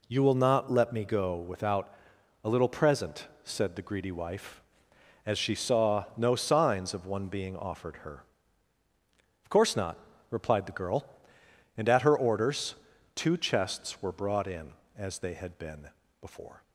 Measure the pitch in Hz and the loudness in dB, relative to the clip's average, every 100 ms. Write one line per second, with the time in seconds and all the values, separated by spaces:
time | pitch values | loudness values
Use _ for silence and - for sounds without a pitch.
0 | _ 127 139 127 127 135 - 123 117 113 | _ 4 4 6 4 4 4 2 4 0
1 | 98 107 92 87 87 90 107 101 - - | -2 0 0 -4 -8 -4 -2 -2 -4 -16
2 | - _ _ _ 107 123 123 - 151 143 | -20 _ _ _ 0 2 2 4 4 4
3 | 87 - - - - - 101 87 90 101 | -2 -10 -18 -20 -12 -2 -2 -2 -8 -6
4 | 95 85 85 101 - - _ _ _ _ | -6 -6 -8 -8 -12 -20 _ _ _ _
5 | _ _ - 104 - 104 - 117 110 104 | _ _ -4 -2 -2 -4 0 2 4 2
6 | 101 - 120 123 - 151 156 98 92 98 | -2 -2 0 0 2 4 4 0 -4 -8
7 | 92 98 95 101 95 95 95 87 85 - | -6 -6 -4 -6 -6 -6 -8 -8 -12 -12
8 | 78 71 _ _ _ _ _ _ _ _ | -14 -16 _ _ _ _ _ _ _ _
9 | _ _ _ _ _ 202 220 117 85 - | _ _ _ _ _ 4 4 0 -4 -8
10 | - - _ 117 - 107 95 - 90 127 | -18 -20 _ -4 2 2 0 -8 -2 -2
11 | - - _ _ _ _ _ - 110 123 | -4 -20 _ _ _ _ _ -2 4 6
12 | 135 147 123 107 117 143 - - - _ | 6 4 2 2 0 -2 -8 -10 -20 _
13 | _ - 160 175 - 110 95 - - - | _ -4 0 0 0 0 0 -6 -10 -6
14 | 95 87 101 104 95 87 76 - _ - | -8 -4 -2 -2 -2 -8 -12 -18 _ -10
15 | 98 - 92 85 92 82 80 76 73 _ | -10 -6 -8 -8 -12 -10 -12 -12 -18 _
16 | _ _ - - - - _ | _ _ -18 -16 -18 -18 _